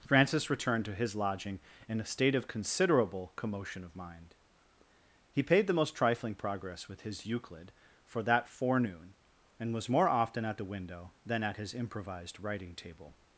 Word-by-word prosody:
Francis 140 +3 +6
returned 120 -5 +1
to 105 - -6
his 115 +1 -2
lodging 100 -1 -2 0.3
in 110 0 -2
a - - -9
state 135 +5 +3
of 130 - 0
considerable 110 - +2
commotion 100 -4 -6
of 90 -1 -17
mind. 85 -2 -14 1.0
He 140 - +1
paid 185 +9 +6
the 190 - +4
most 155 -2 +2
trifling 120 -4 +2
progress 95 -4 -6
with 95 - -14
his 105 -4 -8
Euclid 95 -6 -7 0.3
for 115 - -4
that 120 +1 +4
forenoon, 115 -9 0 0.5
and 115 0 -3
was 115 0 -4
more 130 +2 +6
often 115 0 +2
at 110 0 -4
the 105 - -6
window 90 -2 -10
than 115 0 -1
at 105 -1 -2
his 105 0 -7
improvised 100 -8 -8
writing 100 -3 -6
table. 85 -1 -15
105 Hz, 170 wpm, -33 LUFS, 95-120 Hz, 1.0 s, Francis